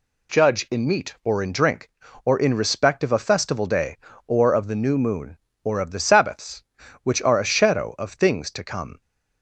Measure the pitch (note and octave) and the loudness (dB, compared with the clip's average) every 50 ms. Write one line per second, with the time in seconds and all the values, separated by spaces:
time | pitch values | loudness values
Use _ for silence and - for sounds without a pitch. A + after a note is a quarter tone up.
0 | _ _ _ _ _ _ - D#3 D#3 D3 A#2+ G#2+ - _ B2+ A#2 A#2 C#3+ F#3+ F#3 | _ _ _ _ _ _ 2 4 4 4 4 0 -6 _ -4 -2 0 0 -2 -2
1 | - - - _ _ A#2 G#2+ G2+ G2 F#2+ F#2 A2 D#3 D#3 - - - _ _ _ | -4 -10 -18 _ _ -2 -2 0 -2 -4 -2 0 0 0 0 -4 -12 _ _ _
2 | - - - - _ B2+ C3 - C3 C#3 B2 G#2+ G#2+ - - - - C#3 D3 - | -20 -20 -20 -6 _ 0 0 2 2 0 2 0 -2 -2 0 2 2 2 2 0
3 | - B2 A#2+ A2 - - G#3 F3+ - - C#3+ A2+ G#2+ F2+ G#2 F2+ D#2 C#2 - _ | -2 0 0 -2 2 0 0 0 0 -4 -4 -4 -2 -2 0 -2 -2 -4 -8 _
4 | _ - - - _ - A#2+ A#2 A#2+ B2 - A2 G2+ G#2 G#2+ G#2 A2+ C3+ C#3+ C#3 | _ -20 -20 -20 _ -2 2 2 4 4 2 0 0 -2 -4 -2 -2 0 0 0
5 | B2 A#2 G2+ E2 C#2 C2 E2+ _ _ _ _ _ _ A2 G#2+ G2 F#2+ E2 F2+ G2 | 0 -2 -2 -4 -8 -12 -16 _ _ _ _ _ _ -4 -2 -2 -4 -4 -6 -6
6 | - - G#3 G#3 C#3+ - - - - - - - _ _ _ _ - - - _ | 2 6 6 6 6 2 -6 -12 -16 -18 -18 -18 _ _ _ _ -20 -20 -20 _
7 | _ B2+ B2 - - C3 A#2+ G2+ G2+ - - - G#3 A3 F3 - A#1 A1+ A#1 - | _ -2 -2 0 2 2 2 2 0 -2 2 2 2 2 2 -2 -4 -8 -8 -10
8 | - G#2 - _ F#3 F#3 B2+ E2 D2 - _ - - - A#2+ F#2+ D2+ A#1+ - - | -12 -12 -2 _ 0 0 0 -2 -8 -10 _ -12 -12 -10 -8 -10 -10 -10 -14 -20
9 | _ _ _ _ _ _ _ _ | _ _ _ _ _ _ _ _